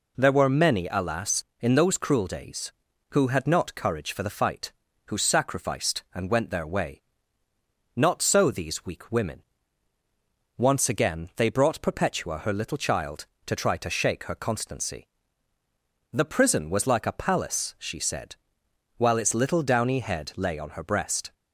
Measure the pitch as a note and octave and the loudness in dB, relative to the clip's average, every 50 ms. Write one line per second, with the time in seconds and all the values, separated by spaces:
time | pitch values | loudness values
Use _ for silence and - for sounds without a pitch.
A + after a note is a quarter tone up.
0 | _ _ _ - B2+ C#3 C3+ C#3+ C#3 C3+ C3 D3 E3+ E3 B2 F#2+ E2+ F2 - G2+ | _ _ _ 4 4 6 6 6 6 6 6 4 4 4 4 2 0 -2 -2 -2
1 | F#2 E2 D#2 E2 G2 - - - - _ _ _ - A#2 B2+ C#3 E3+ F#3+ F3 - | -2 -2 -4 -4 -4 -4 -4 -4 -4 _ _ _ 2 4 4 6 4 4 2 -2
2 | - - D3+ A#2+ F#2+ F2+ F#2 C#2+ - - - - - - _ _ _ _ _ _ | 0 0 0 0 0 -2 -6 -8 -10 -10 -10 -10 -10 -10 _ _ _ _ _ _
3 | _ _ - C#3+ C#3+ A#2+ C3 C3+ - D3 E3 F3+ - - - - - G#2 E2+ D2+ | _ _ 2 2 2 4 2 0 2 2 2 2 0 -2 -8 -4 -2 -2 -2 -2
4 | - - - - F#2+ G2 - - B2+ G#2 D#2 - - - _ _ _ _ _ _ | -6 -8 -6 -4 -6 -6 -2 0 0 0 0 -4 -12 -14 _ _ _ _ _ _
5 | _ - G#2+ G2+ - - - E3 D3+ - - F2+ - - C#2+ B1+ - - - - | _ -6 -4 -2 0 2 2 2 0 0 -8 -6 -6 -6 -6 -4 -4 -4 -4 -6
6 | - _ _ F#2 F#2 F2+ A2+ A#2 A2+ - - F2 D#2+ D2+ F2 G2+ F2 C#2+ C2+ _ | -10 _ _ -8 -2 0 0 0 0 -2 -4 -6 -4 -2 -2 -2 -2 -4 -8 _
7 | _ _ _ _ _ _ _ _ _ _ _ _ _ _ _ _ _ _ _ A#2+ | _ _ _ _ _ _ _ _ _ _ _ _ _ _ _ _ _ _ _ 2
8 | C3+ F3 - - - - - G3+ G3 - - - E2 D#2 - - _ F#2 E2 _ | 2 2 2 0 0 4 6 6 6 4 2 -2 -6 -6 -8 -8 _ -10 -12 _
9 | - - A2+ A#2 G#2+ E2 C2 - _ _ _ _ _ _ _ _ _ _ _ _ | -10 -2 -2 0 0 -2 -6 -12 _ _ _ _ _ _ _ _ _ _ _ _
10 | _ _ _ _ _ _ _ _ _ _ _ - A2+ C3 C#3 C3+ - - A2+ - | _ _ _ _ _ _ _ _ _ _ _ 2 2 4 4 4 0 -2 0 2
11 | A#2+ G2 D#2+ E2 E2 D#2+ _ - A#2 A2+ - C3 C3+ D#3+ D3+ - - - - - | 0 0 0 -4 -10 -10 _ 0 0 2 4 4 2 2 2 0 -2 -2 0 2
12 | F#3 C#3 - - - F2 D#2 D2+ - A2 G2+ G2+ A2 - - - - - A2+ F#2 | 0 0 0 -4 -6 -6 -8 -4 -2 -2 -2 -2 -4 -4 -6 -4 -2 0 0 0
13 | D#2 C#2+ D2+ - - _ _ _ _ - A2 - - A#2 F#2 E2 - F2 - - | -2 -6 -10 -12 -14 _ _ _ _ -6 -6 -2 0 -2 -2 -2 -4 -6 -4 0
14 | - B2+ F#2 - - - E2+ _ - - A2 - - _ D#2 - - - - A#1 | 0 0 -2 -2 -6 -10 -10 _ -4 -4 -4 -4 -6 _ -8 -8 -8 -8 -8 -10
15 | - _ _ _ _ _ _ _ _ _ _ _ _ _ _ _ _ _ _ _ | -16 _ _ _ _ _ _ _ _ _ _ _ _ _ _ _ _ _ _ _
16 | _ _ - B2 D3+ - - - - - - A2 D2+ D#2 F2+ G2+ - C3 B2 A2 | _ _ -2 -2 -2 0 4 4 4 4 4 0 0 0 -2 0 2 2 2 2
17 | - G#2 - - - - F#3+ D#3 F2 - - - - - - _ - - - D2 | 2 -2 -6 -2 0 0 0 0 0 -2 -4 -6 -6 -6 -10 _ -12 -12 -8 -6
18 | - - - C#2 A#1 - - _ _ _ _ _ _ _ _ _ _ _ _ _ | -4 -4 -4 -6 -10 -14 -20 _ _ _ _ _ _ _ _ _ _ _ _ _
19 | A#2 A#2 A#2 A2+ G#2+ - - A2+ B2+ C#3 F3+ E3+ D3 B2+ B2+ A#2+ A#2+ B2 C3 C3 | 2 4 4 2 0 0 0 0 0 2 2 0 2 4 4 4 4 2 0 -2
20 | G#2+ - F#2 D#2 D2+ - - - F#2+ F#2 D#2+ D2 D2+ D2+ - F#2+ E2 - G#2 G2 | -2 -2 -4 -4 -4 -10 -6 -2 -2 -2 -2 -4 -8 -10 -10 -12 -4 -2 0 -2
21 | F2 - - - - - _ _ _ _ | 0 -2 -6 -6 -6 -10 _ _ _ _